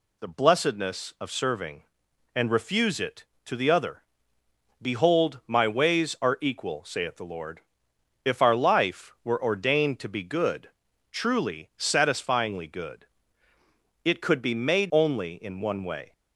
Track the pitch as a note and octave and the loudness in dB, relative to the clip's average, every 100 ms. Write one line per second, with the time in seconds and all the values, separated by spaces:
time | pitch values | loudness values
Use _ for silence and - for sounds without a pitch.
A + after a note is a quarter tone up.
0 | _ _ G2+ E2 C#3+ F3 D#3 G#2 F#2+ F#2 | _ _ -14 2 4 4 0 -2 -6 -6
1 | - _ F#2+ - C3+ A2+ E2+ C#2+ _ _ | -14 _ -10 -4 -2 -2 -8 -12 _ _
2 | _ _ _ B2+ A#2+ A2+ - G#3 A3+ B2+ | _ _ _ -2 2 2 0 0 0 -2
3 | F2+ - _ _ - B2 C3+ E3+ G#2 - | -8 -10 _ _ -12 -2 2 2 0 -12
4 | _ _ _ _ _ _ _ _ B2+ A#2+ | _ _ _ _ _ _ _ _ -8 2
5 | E3+ E3 D#3+ C3 - A#2+ A2 A2 D#3+ E3+ | 4 4 2 -4 -2 2 2 2 2 2
6 | D#3+ - B2+ A#2+ C#3+ A#2+ F#2+ D2+ - G2+ | -2 0 -2 0 -4 -4 -8 -8 -8 -6
7 | E2+ - F2 E2 D#2+ E2 _ _ _ _ | -6 -8 -12 -10 -10 -14 _ _ _ _
8 | _ _ C3 B2 B2 A#2 D#3 G3+ G2 - | _ _ -4 4 4 6 4 4 2 -2
9 | - _ A#2 A#2+ B2 G2+ A#2+ D3 D3 B2+ | -20 _ -4 0 0 0 0 2 0 -2
10 | A2+ G#2 F2+ D#3 C#3+ - - _ _ _ | -8 -8 -6 -2 -2 -2 -12 _ _ _
11 | _ - A#3 B3 B2+ D#2+ F2 _ - D3+ | _ -6 -2 0 -2 -8 -16 _ 0 2
12 | D3 C3 - B2 A2 F#2+ E2 F#2 D#2+ B1 | 2 0 0 0 0 -4 -8 -8 -10 -12
13 | _ _ _ _ _ _ _ _ _ _ | _ _ _ _ _ _ _ _ _ _
14 | E3 E3+ - D3 B2 A#2 B2+ F#3+ G3 D#3 | -2 -2 0 0 0 -2 0 0 2 2
15 | D#3+ B2+ F2 F2 G#2 F#2 G#2+ G2 F2 D2+ | 2 0 -4 -8 -10 -6 -4 -4 -6 -8
16 | - _ _ | -10 _ _